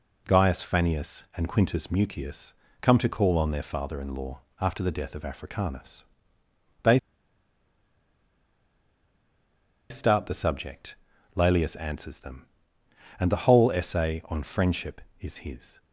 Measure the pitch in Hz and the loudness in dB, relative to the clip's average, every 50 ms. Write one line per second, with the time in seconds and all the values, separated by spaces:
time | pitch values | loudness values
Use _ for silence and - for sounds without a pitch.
0 | _ _ _ _ _ - 95 92 95 95 87 - - - - 87 87 85 80 76 | _ _ _ _ _ 4 4 6 6 6 2 0 -2 -2 0 2 2 2 0 0
1 | 73 - - - - _ - - 82 - - 113 95 - - 82 - - 85 95 | -2 -4 -6 -6 -8 _ -6 -6 -6 0 2 2 2 2 2 -4 -2 0 0 0
2 | 104 101 - 82 67 71 71 - - - _ _ _ _ _ _ - 127 123 117 | 0 0 -2 -8 -8 -8 -8 -8 -10 -10 _ _ _ _ _ _ 2 4 4 4
3 | - 117 - - 104 92 87 82 78 78 76 73 71 - - 71 69 71 73 71 | 4 0 0 2 2 2 4 2 2 0 -2 -4 -6 -6 -6 -6 -6 -6 -8 -8
4 | 69 69 67 65 67 65 64 - _ _ _ _ 98 92 - - 92 90 80 78 | -8 -8 -8 -8 -8 -8 -10 -14 _ _ _ _ -4 -4 -2 -2 -4 -2 -2 -4
5 | 71 - - 76 - 71 67 - - - - - 98 82 65 - - - - - | -6 -6 -8 -10 -10 -10 -10 -10 -14 -10 -6 -6 -4 -4 -6 -8 -14 -14 -16 -16
6 | _ _ _ _ _ _ _ _ _ _ _ _ _ _ _ _ - 117 120 131 | _ _ _ _ _ _ _ _ _ _ _ _ _ _ _ _ 4 4 4 4
7 | _ _ _ _ _ _ _ _ _ _ _ _ _ _ _ _ _ _ _ _ | _ _ _ _ _ _ _ _ _ _ _ _ _ _ _ _ _ _ _ _
8 | _ _ _ _ _ _ _ _ _ _ _ _ _ _ _ _ _ _ _ _ | _ _ _ _ _ _ _ _ _ _ _ _ _ _ _ _ _ _ _ _
9 | _ _ _ _ _ _ _ _ _ _ _ _ _ _ _ _ _ _ - - | _ _ _ _ _ _ _ _ _ _ _ _ _ _ _ _ _ _ -6 0
10 | - 117 107 101 - - 85 - - 85 73 67 - 69 - _ - - - _ | 2 2 2 2 0 -2 -2 0 0 0 -2 -2 -10 -14 -14 _ -18 -18 -18 _
11 | _ _ _ _ _ _ _ 90 87 90 90 87 80 76 - - 80 76 76 73 | _ _ _ _ _ _ _ 2 4 4 4 4 2 0 -2 -4 -4 -6 -6 -6
12 | - 80 78 - - - 65 67 - _ _ _ _ _ _ _ _ _ _ _ | -8 -10 -10 -10 -12 -12 -16 -16 -20 _ _ _ _ _ _ _ _ _ _ _
13 | - - - - 92 87 101 - - - 123 123 113 123 90 90 82 - - 85 | -20 -20 -6 -2 0 0 0 2 4 6 6 6 6 4 2 0 -2 0 0 0
14 | 80 80 80 80 - - 85 76 73 - - - 92 90 85 - - 76 - - | 0 -2 -2 -6 -6 -6 -6 -6 -6 -4 -2 2 2 2 2 0 -6 -10 -12 -12
15 | - _ _ _ - 78 - - - 78 64 60 - - - - _ _ | -20 _ _ _ -4 -4 -4 -4 -4 -10 -12 -10 -12 -12 -12 -14 _ _